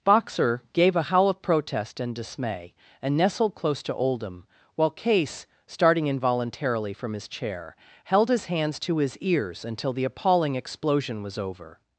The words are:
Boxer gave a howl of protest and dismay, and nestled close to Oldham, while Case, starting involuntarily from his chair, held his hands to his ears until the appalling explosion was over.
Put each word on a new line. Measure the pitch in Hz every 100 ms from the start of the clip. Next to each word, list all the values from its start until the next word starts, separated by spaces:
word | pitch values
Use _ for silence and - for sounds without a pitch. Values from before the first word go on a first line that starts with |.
Boxer | - 214 220 - 127 120 _
gave | - 180
a | 170
howl | 147 185 196
of | 185
protest | - 156 147 123 107 -
and | 123
dismay, | 117 110 - 120 92 87 _ _ _
and | 139
nestled | 147 190 - 214
close | - 160 143
to | -
Oldham, | 131 131 123 104 90 - _ _
while | - 156
Case, | - 233 208 147 - - _ _
starting | - 165 165 151
involuntarily | 135 123 123 120 - 143 117 104
from | 98 117
his | 104 -
chair, | - 117 90 80 - - - -
held | 196 220
his | 240 -
hands | 170 151 147
to | - 160
his | 139 -
ears | 196 165 98 82 117
until | 113 139
the | 127 127
appalling | - 190 180 151 131
explosion | - - 156 143 131 110
was | 101 101
over. | 95 90 80 80 _